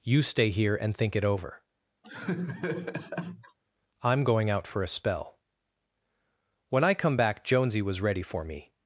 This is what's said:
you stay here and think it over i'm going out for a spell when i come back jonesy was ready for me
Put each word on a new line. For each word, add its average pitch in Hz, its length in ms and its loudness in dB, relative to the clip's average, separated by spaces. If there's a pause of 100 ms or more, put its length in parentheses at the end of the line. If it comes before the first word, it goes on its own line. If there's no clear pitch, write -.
you 139 200 4
stay 113 260 2
here 104 260 2
and 107 220 -2
think 107 180 0
it 101 120 2
over 95 360 -2 (2500)
i'm 127 220 2
going 110 260 2
out 101 160 0
for - 160 -4
a 92 60 0
spell - 500 -2 (1300)
when 135 140 4
i 190 100 4
come 151 240 0
back 110 260 2
jonesy 123 400 2
was 95 180 -2
ready 98 220 0
for 82 220 -6
me 76 260 -10 (140)